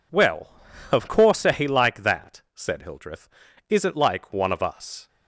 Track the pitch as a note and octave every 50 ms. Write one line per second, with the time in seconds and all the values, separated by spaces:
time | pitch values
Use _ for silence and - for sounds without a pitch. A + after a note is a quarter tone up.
0 | _ _ D#3 F#3+ G3 G#2 D#2+ D#2+ - - - - - - - - - - - A#2+
1 | - - - - A3 A3 F#3 - - F#3 D3 - D3 C#3+ C#3 C3 B2 A#2+ - -
2 | G2 G#2+ F#2+ - - - - - _ _ _ - - - F2 D2+ - F2 D2+ -
3 | - D2+ D#2 - _ _ _ _ - _ _ _ _ _ G#3+ G3+ G3 F#3+ C#3+ D3+
4 | D3 A2+ F#2 F#2+ - _ - G2 F#2+ F#2 F#2 E2+ F#2+ E2+ - - - - - -
5 | - _ _ _ _